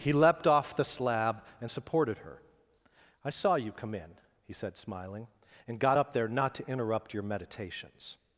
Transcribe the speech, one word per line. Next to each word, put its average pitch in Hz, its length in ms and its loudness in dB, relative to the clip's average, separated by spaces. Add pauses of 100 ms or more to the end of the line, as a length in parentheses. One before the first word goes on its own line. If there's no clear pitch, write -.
He 147 120 2
leapt 160 340 6
off 147 280 4
the 143 80 2
slab 113 600 0 (140)
and 120 100 -8
supported 131 520 0
her. 71 240 -18 (800)
"I 143 60 -4
saw 190 240 2
you 110 180 -2
come 107 220 -8
in," 85 240 -12 (240)
he 104 100 -16
said 95 240 -8
smiling, 98 500 -10 (400)
"and 120 140 -8
got 135 180 4
up 143 180 2
there 117 140 2
not 131 280 0
to - 100 -10
interrupt 113 480 -2
your 104 80 -4
meditations. - 960 -8 (200)